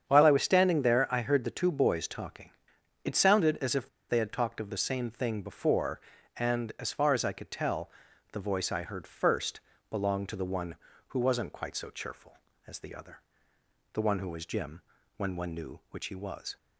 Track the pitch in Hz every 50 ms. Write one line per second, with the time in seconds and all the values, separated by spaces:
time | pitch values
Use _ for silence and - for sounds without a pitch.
0 | _ _ 135 147 156 156 143 131 - - - 180 190 185 170 151 123 123 117 123
1 | 135 - 127 123 113 110 143 135 117 120 - - 180 180 156 135 135 110 87 82
2 | - - - - 98 - _ - - - _ _ _ _ _ _ _ _ _ _
3 | _ 147 135 - - 190 202 214 165 156 151 - 139 127 - 135 120 _ _ _
4 | _ _ 123 117 113 107 - - 120 110 - - 110 101 107 - - - 131 127
5 | 123 113 - _ 131 117 110 104 90 101 - - - 160 127 92 76 67 78 -
6 | - - - - _ _ _ - 120 120 120 120 117 110 - - 117 - - -
7 | 147 151 139 120 - 107 95 - 98 _ - - 156 135 92 80 87 _ - -
8 | - _ _ _ _ _ - 104 92 104 98 95 92 - - 85 87 - 104 92
9 | 82 - - - - 175 110 - - - - - _ _ _ _ _ _ - 104
10 | 98 98 98 98 98 95 - 92 95 92 92 90 87 87 82 _ _ - - -
11 | _ _ - 131 120 131 123 120 101 80 - - - 71 - - - 78 _ -
12 | - 65 64 - - - - - _ _ _ _ _ - 92 - - - 80 80
13 | - 90 - - _ _ _ _ _ _ _ _ _ _ _ _ _ _ - 110
14 | 107 107 101 95 92 90 82 82 82 - - 107 82 71 78 87 _ _ _ _
15 | _ _ _ - 101 98 92 87 87 87 82 82 80 65 73 82 _ _ - -
16 | - - 95 92 98 98 73 - - - - _ _ _ _